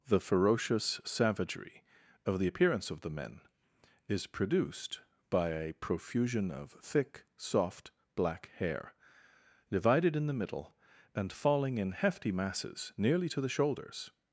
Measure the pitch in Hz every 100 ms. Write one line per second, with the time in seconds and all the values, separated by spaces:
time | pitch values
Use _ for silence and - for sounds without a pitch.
0 | - 98 - 92 101 117 - 110 - -
1 | - - 113 101 90 - 95 - _ -
2 | _ _ - 95 90 - 180 120 - 80
3 | 82 76 58 57 _ _ _ _ _ _
4 | - 101 - - 101 180 90 - - -
5 | _ _ _ 92 85 80 80 - - 85
6 | - 120 120 120 95 69 71 - - 151
7 | 131 - _ _ - 110 90 - - _
8 | _ - 87 80 - - 90 76 - _
9 | _ - _ _ _ _ _ 98 113 143
10 | 175 151 151 135 95 69 - _ _ -
11 | _ - 95 - 143 143 135 120 95 90
12 | 202 - 113 92 95 - - - - -
13 | 107 175 175 - 131 - 143 104 - -
14 | - _ _